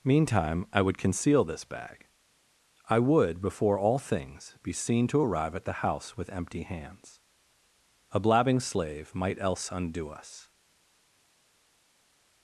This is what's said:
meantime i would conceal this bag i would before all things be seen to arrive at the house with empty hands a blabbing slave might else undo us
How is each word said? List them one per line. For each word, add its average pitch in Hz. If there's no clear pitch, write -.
meantime 107
i 101
would 95
conceal 123
this 80
bag -
i 110
would 120
before 101
all 107
things 69
be 87
seen 120
to 143
arrive 82
at -
the -
house 82
with 87
empty 87
hands 82
a 101
blabbing 123
slave 78
might 92
else 95
undo 85
us -